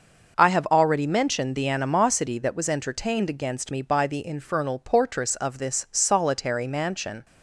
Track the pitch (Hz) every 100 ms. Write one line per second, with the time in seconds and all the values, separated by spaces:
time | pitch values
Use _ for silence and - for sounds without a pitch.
0 | _ _ _ - 175 185 143 160 160 151
1 | 143 202 277 - 131 135 135 135 135 165
2 | 233 - 131 120 127 135 165 147 135 123
3 | 226 226 180 143 139 127 - 135 131 143
4 | 143 143 170 151 - 165 143 131 - 233
5 | 254 - 123 - 135 135 135 - - -
6 | - 196 160 135 131 120 127 143 165 190
7 | - 107 - _